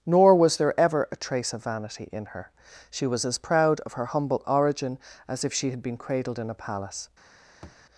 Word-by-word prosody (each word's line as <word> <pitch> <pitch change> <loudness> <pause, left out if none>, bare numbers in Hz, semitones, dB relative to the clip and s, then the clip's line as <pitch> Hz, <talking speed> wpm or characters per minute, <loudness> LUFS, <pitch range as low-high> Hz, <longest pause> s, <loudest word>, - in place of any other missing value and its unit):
Nor 185 +3 +9
was 165 -2 +5
there 150 - +1
ever 155 -4 +3
a - - -7
trace 125 -3 -4
of 115 -1 -11
vanity 110 -1 -8
in 110 -1 -9
her. - - -14 0.4
She 140 - -4
was 125 -1 -1
as 125 -1 -1
proud 160 -2 +3
of - - -13
her 120 -3 -5
humble 145 0 -2
origin 140 -1 +1 0.3
as 130 0 -5
if 140 - -3
she 135 - -1
had 125 -2 -10
been 120 0 -7
cradled 130 -2 -5
in 115 -1 -6
a 115 - -9
palace. 100 -2 -9
130 Hz, 205 wpm, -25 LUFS, 120-150 Hz, 0.4 s, Nor